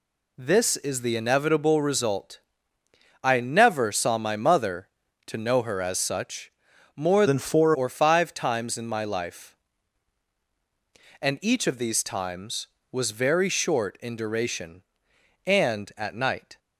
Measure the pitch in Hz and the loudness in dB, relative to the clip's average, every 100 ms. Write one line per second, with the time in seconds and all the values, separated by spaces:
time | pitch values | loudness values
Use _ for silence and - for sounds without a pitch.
0 | _ _ _ - 127 202 233 - 143 131 | _ _ _ -12 2 4 4 -2 -4 -4
1 | 120 113 113 139 151 156 156 156 143 123 | -2 -2 2 2 4 2 2 2 0 0
2 | 117 98 - - _ _ _ _ _ _ | -2 -4 -8 -20 _ _ _ _ _ _
3 | _ _ 131 127 123 165 240 156 110 - | _ _ 2 2 2 6 6 6 0 0
4 | 131 113 110 107 127 170 107 90 - _ | 0 0 -2 0 2 4 2 -6 -12 _
5 | _ _ - 113 110 127 117 95 90 95 | _ _ -12 -6 0 0 0 -4 -4 -4
6 | - 95 120 - - _ _ _ _ - | -4 -4 -6 -14 -16 _ _ _ _ -4
7 | 160 202 208 135 - 160 160 151 127 - | 2 4 4 2 2 4 4 2 0 2
8 | 151 165 170 - 139 117 117 120 117 110 | 4 4 2 -4 -4 -2 -4 -8 -6 -4
9 | 107 95 87 - - _ _ _ _ _ | -4 -4 -6 -12 -20 _ _ _ _ _
10 | _ _ _ _ _ _ _ _ _ _ | _ _ _ _ _ _ _ _ _ _
11 | - - 143 139 208 247 - 123 117 107 | -20 -6 -4 -2 -2 0 0 -2 -2 -2
12 | - 101 92 90 104 - - _ _ 127 | -4 -6 -6 -8 -10 -12 -12 _ _ -6
13 | 113 107 127 170 190 - - 143 98 - | -6 -2 0 2 0 -2 0 0 -2 -6
14 | 120 117 110 113 120 - 85 90 _ _ | -12 -8 -4 -2 -4 -6 -12 -18 _ _
15 | _ _ _ _ - 196 143 104 101 - | _ _ _ _ 0 2 2 0 -8 -10
16 | 104 92 131 95 _ - _ | -10 -4 -4 -4 _ -20 _